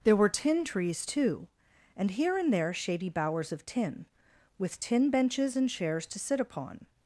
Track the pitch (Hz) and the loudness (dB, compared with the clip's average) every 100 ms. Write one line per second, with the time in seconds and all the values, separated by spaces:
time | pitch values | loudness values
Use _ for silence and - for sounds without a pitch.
0 | 220 208 208 - 285 320 320 196 175 165 | 6 6 6 4 0 0 0 -2 -2 -4
1 | - 294 254 143 170 _ _ _ _ - | -4 0 0 0 -8 _ _ _ _ -4
2 | 196 196 339 381 339 190 165 180 - 175 | -2 0 0 2 2 2 0 -2 -4 -4
3 | 180 165 156 160 151 156 - 254 190 - | -2 -2 -2 -2 -4 -8 -6 -4 -4 -6
4 | - _ _ _ _ _ 185 - - 240 | -16 _ _ _ _ _ -6 -6 0 2
5 | 277 262 262 262 269 254 262 - 165 160 | 4 4 2 2 0 0 -2 0 -2 -2
6 | - 208 - 269 233 - 127 90 - _ | -6 -10 -4 -2 -2 -6 -10 -14 -20 _